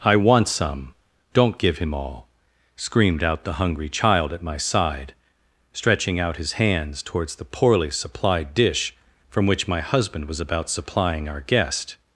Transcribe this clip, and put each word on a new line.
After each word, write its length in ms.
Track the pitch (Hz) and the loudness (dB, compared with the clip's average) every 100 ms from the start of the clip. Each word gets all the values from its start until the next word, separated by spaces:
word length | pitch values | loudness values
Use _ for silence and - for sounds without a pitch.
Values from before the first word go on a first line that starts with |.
"I 120 | 110 | 6
want 320 | 104 101 123 104 | 6 6 6 4
some! 480 | - 78 69 65 _ _ _ _ | 0 -2 -4 -10 _ _ _ _
Don't 260 | 123 120 - | 4 4 4
give 180 | 131 - | 0 0
him 160 | 80 | -4
all!" 340 | 73 67 62 - _ _ _ _ | -4 -6 -10 -18 _ _ _ _
screamed 480 | - - 117 101 80 | -14 -2 2 4 2
out 200 | 82 80 | 0 -2
the 180 | - 82 | -6 -2
hungry 260 | 92 76 78 | -2 -2 -6
child 460 | - 113 92 76 | 0 2 2 0
at 80 | 82 | -4
my 160 | 85 76 | -6 -6
side, 560 | - 107 82 69 69 _ _ _ _ _ _ | -2 0 0 -4 -12 _ _ _ _ _ _
stretching 460 | - 117 101 - 90 | -2 0 2 0 -2
out 180 | 87 82 | -2 -4
his 160 | 78 | -8
hands 500 | - 110 90 76 71 | 0 2 2 -2 -10
towards 320 | - 90 82 | -6 -6 -6
the 100 | - | -10
poorly 460 | - - 127 104 76 | -14 2 4 4 2
supplied 640 | - - - 101 87 71 | -4 -8 -4 0 0 0
dish, 400 | 76 110 - - _ _ _ _ | 2 2 2 -6 _ _ _ _
from 160 | - | 0
which 220 | 98 92 - | 2 2 0
my 120 | 87 | -4
husband 480 | - 135 104 82 76 | 0 0 0 -6 -8
was 120 | 80 | -8
about 320 | 82 82 82 | -4 -4 -4
supplying 580 | - - - 90 80 76 | -8 -4 0 0 -2 -6
our 120 | 73 | -8
guest. 560 | 69 123 80 - - - _ | 0 0 0 -4 -10 -16 _